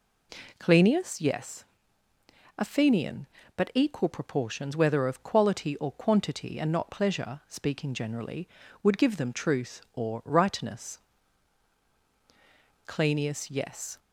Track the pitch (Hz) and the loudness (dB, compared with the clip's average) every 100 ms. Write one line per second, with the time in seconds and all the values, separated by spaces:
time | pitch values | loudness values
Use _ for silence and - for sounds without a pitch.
0 | _ _ _ - - _ - 170 190 320 | _ _ _ -20 -20 _ 6 8 8 4
1 | 381 - 147 - - - _ _ _ _ | -2 -2 -2 -2 -8 -18 _ _ _ _
2 | _ _ _ _ - - 208 - 294 208 | _ _ _ _ -20 -6 -2 4 6 4
3 | - - 139 _ - - - 254 294 - | 2 -8 -14 _ -14 -4 0 2 0 0
4 | 175 - - 143 113 - 139 147 156 143 | -2 -2 -4 -2 -2 -6 -6 2 4 4
5 | 131 127 - 220 208 190 156 143 147 - | 0 -4 2 4 4 2 -4 -4 -6 -4
6 | - 208 - - 151 - 156 165 - - | 2 2 2 -8 -8 -4 -2 -2 -4 -2
7 | 202 165 113 139 _ - 143 139 147 123 | -2 -2 -8 -10 _ -4 -4 -4 -6 -6
8 | 113 117 113 151 180 - - - 202 202 | -6 -6 -6 -8 -12 -16 -20 0 2 4
9 | 277 208 123 - - 135 123 - _ - | 2 2 -4 -2 0 0 -2 -14 _ -6
10 | 113 113 - 156 196 - 110 110 - - | -4 -6 2 2 2 -2 -8 -10 -14 -18
11 | _ _ _ _ _ _ _ _ _ _ | _ _ _ _ _ _ _ _ _ _
12 | _ _ _ _ _ _ _ _ - - | _ _ _ _ _ _ _ _ -10 0
13 | 151 151 147 143 - 135 - - - - | 0 2 -2 -6 -8 -6 -8 -10 -14 -16
14 | _ | _